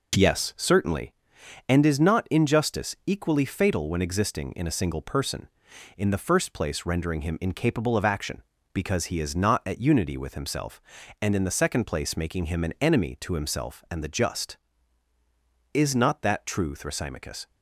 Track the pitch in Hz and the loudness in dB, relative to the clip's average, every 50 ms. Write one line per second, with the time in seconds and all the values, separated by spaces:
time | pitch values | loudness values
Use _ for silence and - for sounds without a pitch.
0 | _ _ - 95 95 85 73 - - - - - - - 175 190 - 80 82 67 | _ _ 4 6 6 6 4 2 -4 -8 -8 -8 2 4 4 4 4 2 -4 -4
1 | 60 - _ _ _ _ _ - - - - - _ - 127 143 147 156 143 135 | -6 -10 _ _ _ _ _ -20 -20 -20 -20 -12 _ 4 6 6 8 6 6 6
2 | 160 185 220 233 - - 151 156 160 139 151 151 147 - - 73 - - - _ | 6 6 6 4 2 2 2 2 4 6 4 4 2 2 -6 -6 -8 -8 -12 _
3 | _ - 202 202 - 165 156 143 139 - - - 196 208 - 90 76 76 85 87 | _ -4 -4 -2 0 0 2 2 0 0 0 0 2 2 2 0 -2 -2 0 0
4 | 92 87 92 104 104 - - - 69 65 - - 87 82 - - 95 87 78 78 | 0 0 0 0 0 0 -2 -6 -6 -6 -6 -4 -4 -4 -2 -2 -2 -2 -2 -4
5 | - - - 139 131 - - - - - _ _ _ _ - - - - - - | -6 -2 -2 -2 -2 -2 -6 -8 -12 -16 _ _ _ _ -20 -20 -20 -20 -6 -2
6 | 101 101 98 95 - - 170 185 - - _ - 80 73 71 - - 85 87 87 | 0 0 0 0 0 2 2 2 2 -2 _ -4 -4 -2 -2 -4 -2 -2 -2 0
7 | 82 85 82 78 73 82 80 - - 92 87 - - 120 - 120 110 123 117 104 | -2 -2 -4 -2 -2 -4 -4 -2 -4 -4 -4 -2 -2 -2 -2 0 -2 0 2 2
8 | 92 107 101 98 - - - - _ _ _ _ _ _ _ 98 90 - 98 87 | 2 2 0 0 -6 -10 -12 -14 _ _ _ _ _ _ _ -6 -2 -2 -2 -2
9 | - - 90 82 76 71 73 87 95 107 123 - _ 95 90 - 113 147 160 120 | -2 -2 -4 -4 -4 -2 -2 0 2 2 2 0 _ -6 -8 -2 2 4 4 4
10 | 87 73 69 65 67 65 - - 69 - - 73 50 - - - _ - - - | 2 0 -4 -8 -8 -8 -8 -10 -10 -8 -8 -8 -8 -10 -14 -18 _ -20 -20 -20
11 | - - - _ 107 104 101 98 95 92 - - 165 165 - 127 104 - - 80 | -20 -20 -10 _ -2 0 2 2 0 0 2 0 0 0 0 -2 -2 -2 -2 -4
12 | 71 - - 82 80 80 - 92 87 78 90 85 82 82 - _ 135 160 170 123 | -4 -4 -4 -4 -6 -4 -4 -4 -4 -2 -2 -2 -2 -4 -2 _ 0 2 2 2
13 | 87 65 62 _ - - 92 78 76 - - - 58 62 - - _ _ 87 82 | 0 -2 -6 _ -6 -6 -4 -4 -4 -4 -4 -6 -6 -8 -10 -16 _ _ -8 -6
14 | 76 73 - - 117 - - - - - - _ _ _ _ _ _ _ _ _ | -6 -6 -2 -2 -2 -2 -2 -6 -10 -10 -12 _ _ _ _ _ _ _ _ _
15 | _ _ _ _ _ _ _ _ _ _ _ _ _ _ _ 143 151 143 135 120 | _ _ _ _ _ _ _ _ _ _ _ _ _ _ _ 0 2 2 4 4
16 | 117 147 - _ - 104 104 - _ - - - 87 73 71 - - 76 - - | 4 4 2 _ 0 0 0 0 _ -6 -2 -2 -2 -2 -4 -8 -10 -8 -8 -6
17 | 82 69 64 - - - 55 - - _ _ _ | -8 -8 -10 -12 -14 -14 -14 -14 -16 _ _ _